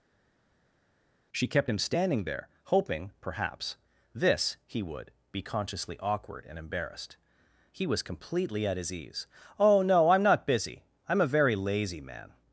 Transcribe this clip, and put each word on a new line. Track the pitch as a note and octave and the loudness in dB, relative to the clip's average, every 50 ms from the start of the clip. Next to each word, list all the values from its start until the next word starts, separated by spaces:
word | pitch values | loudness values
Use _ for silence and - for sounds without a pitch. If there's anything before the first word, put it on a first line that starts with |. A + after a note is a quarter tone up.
| _ _ _ _ _ _ _ _ _ _ _ _ _ _ _ _ _ _ _ _ _ _ _ _ _ _ | _ _ _ _ _ _ _ _ _ _ _ _ _ _ _ _ _ _ _ _ _ _ _ _ _ _
She | - - C3 | -4 -4 -4
kept | - - D3 C#3 - | 0 0 0 0 0
him | G#2+ F#2+ | -4 -4
standing | - - - E3 F#3 F#3 D3+ A2 F2+ | -2 -2 0 0 0 0 0 -2 -2
there, | E2 C#2 - - _ _ _ _ | -4 -6 -8 -10 _ _ _ _
hoping, | - F3+ G3 F#3 - F2 D#2 F2 G2+ _ _ | 0 0 0 2 0 -6 -6 -8 -12 _ _
perhaps, | - F#2+ E2 - G2 - - _ - - - _ _ _ _ _ _ _ _ | -10 -10 -6 -4 -6 -6 -6 _ -12 -12 -12 _ _ _ _ _ _ _ _
this | A2 D#3+ F3+ G2 - - - - _ _ | 0 2 2 2 2 -2 -6 -6 _ _
he | _ - A#2 | _ -6 -6
would | G2 E2 D2+ C2+ A1+ - _ _ _ _ | -6 -4 -8 -10 -12 -14 _ _ _ _
be | - G2+ | -10 -10
consciously | F#2 - - A2 G2+ F#2 - G2 - - E2+ - | -8 -4 -4 -4 -4 -4 -6 -8 -8 -8 -10 -6
awkward | F#2+ G2+ G#2 G#2 - - - C#2 - | -4 -4 -4 -4 -6 -12 -16 -16 -14
and | - D#2 | -14 -12
embarrassed. | E2 D#2+ D#2 F2 F2+ D#2+ - - - - - - _ _ _ _ _ _ _ _ _ _ _ | -12 -10 -6 -6 -6 -6 -8 -10 -14 -16 -16 -18 _ _ _ _ _ _ _ _ _ _ _
He | _ - F#3+ | _ -6 -2
was | E3 A2+ - | -2 -2 -2
completely | - - F2 - - - E3 F3 F#3 - G#2+ G#2 G#2+ | -4 -8 -12 -12 -10 -6 -4 -4 -4 -2 -2 -2 0
at | G2+ F#2 | 0 -2
his | F2+ F2 E2+ | -2 -4 -6
ease. | F#2 E2+ C#2+ A1 - - - _ _ - - - - - | -8 -8 -10 -10 -12 -14 -14 _ _ -20 -20 -20 0 4
"Oh, | G3+ G#3+ G#3 G3 | 6 6 6 6
no, | F#3+ F#3 F#3+ F3 D#3 E3 | 6 6 6 6 8 8
I'm | F#3 F#3+ G3+ | 6 6 6
not | G#3 F3+ - - | 4 4 4 4
busy. | - C3 A2 - - A#1+ - _ _ _ _ _ | 0 0 0 0 -4 -10 -16 _ _ _ _ _
I'm | - E3+ G3+ | -2 2 2
a | E3+ | 2
very | C3 C3+ D3+ D3 C3 A2 | 4 4 4 4 4 4
lazy | F#2+ F#2+ G2 G2+ G#2 G#2+ F#2+ F2 D#2 | 2 0 0 0 0 0 -2 -4 -8
man." | C2+ C2 B1 A1 G1+ - _ _ _ _ | -10 -12 -14 -14 -16 -18 _ _ _ _